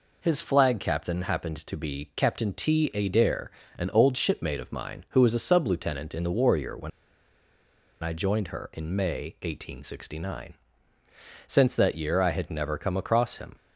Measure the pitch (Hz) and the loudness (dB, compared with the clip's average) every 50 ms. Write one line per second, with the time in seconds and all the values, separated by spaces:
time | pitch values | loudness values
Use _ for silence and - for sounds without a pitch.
0 | _ _ _ _ _ 175 151 - - - 139 139 135 131 123 101 - - 78 71 | _ _ _ _ _ 0 0 0 0 4 4 6 6 6 4 0 0 -2 -2 0
1 | - - 85 87 87 - 90 80 - 82 78 73 - - - 76 76 76 69 69 | -2 -2 -2 -2 0 -2 -2 -2 -2 -4 -6 -6 -6 -8 -6 -4 -4 -4 -4 -6
2 | 73 _ _ - 143 120 - - 117 104 92 - - 156 156 156 156 - - 104 | -8 _ _ 0 0 0 0 0 -4 -2 -2 -2 0 0 2 2 2 0 0 -2
3 | 101 95 92 110 117 87 64 - - - - - - - - - 87 92 - 110 | -2 2 4 4 4 4 2 -2 -8 -14 -16 -20 -20 -20 -6 -4 -4 2 4 6
4 | 123 139 - - - - 180 - - 78 73 67 62 - - 64 53 50 52 52 | 6 6 4 0 0 -2 -2 -2 -2 -4 -4 -4 -6 -8 -8 -8 -8 -8 -10 -12
5 | - _ - 131 127 117 113 117 - - 180 180 151 113 90 - - 85 73 69 | -16 _ 4 6 6 6 4 2 2 4 4 4 4 2 -2 0 -2 -4 -4 -4
6 | 76 78 - 80 87 87 87 110 131 127 95 78 65 57 55 60 - - _ _ | -6 -6 -4 -4 -2 -2 0 2 4 4 2 2 0 -6 -8 -8 -10 -12 _ _
7 | _ _ _ _ _ _ _ _ _ _ _ _ _ _ _ _ _ _ _ _ | _ _ _ _ _ _ _ _ _ _ _ _ _ _ _ _ _ _ _ _
8 | 82 82 82 82 95 95 104 110 101 - - - - - - - 80 80 92 101 | -6 -6 -4 -2 0 0 2 0 0 -4 -6 -10 -10 -10 -10 -8 -6 -4 -2 0
9 | 98 87 73 65 73 80 - _ - 87 78 - - - 69 64 71 - 85 - | 0 0 -2 -4 -6 -8 -10 _ -6 -6 -6 -6 -10 -12 -12 -10 -10 -10 -10 -10
10 | - - 76 78 85 98 80 58 - - - _ _ _ _ _ _ _ _ _ | -10 -10 -8 -6 -6 -6 -6 -8 -10 -14 -16 _ _ _ _ _ _ _ _ _
11 | _ _ _ - - - - - - - - 143 131 127 - - 101 92 - 80 | _ _ _ -20 -20 -20 -20 -20 -14 0 4 4 4 4 4 4 2 2 2 -2
12 | 76 76 82 92 92 87 73 92 85 - 78 76 76 73 76 76 - 95 90 95 | -2 0 2 2 2 2 0 -2 -4 -4 -4 -4 -2 -2 -4 -2 -2 -2 -2 -2
13 | - - 113 117 123 - - - - - - - _ _ _ | 0 2 2 2 2 0 -4 -10 -12 -14 -14 -20 _ _ _